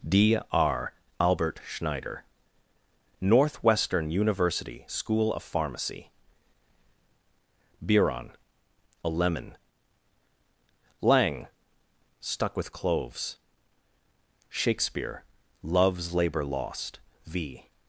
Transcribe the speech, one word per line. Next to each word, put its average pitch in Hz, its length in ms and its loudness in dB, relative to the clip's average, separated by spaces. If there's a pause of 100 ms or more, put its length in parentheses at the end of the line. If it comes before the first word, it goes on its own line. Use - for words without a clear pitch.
D 104 260 6 (160)
R. 71 440 0 (240)
ALBERT 87 440 2
SCHNEIDER, 67 600 -6 (960)
Northwestern 107 880 2
University 90 760 0
School 110 480 -2
of - 100 -6
Pharmacy. - 680 -6 (1700)
Biron 85 500 2 (720)
A 85 60 2
lemon. 80 460 0 (1500)
Lang 101 460 2 (720)
Stuck - 400 -4
with - 160 -6
cloves. 73 640 -4 (1120)
Shakespeare, - 760 -4 (400)
Love's 87 500 2
Labor 85 300 0
Lost, 67 560 -6 (240)
V. 78 460 -6 (200)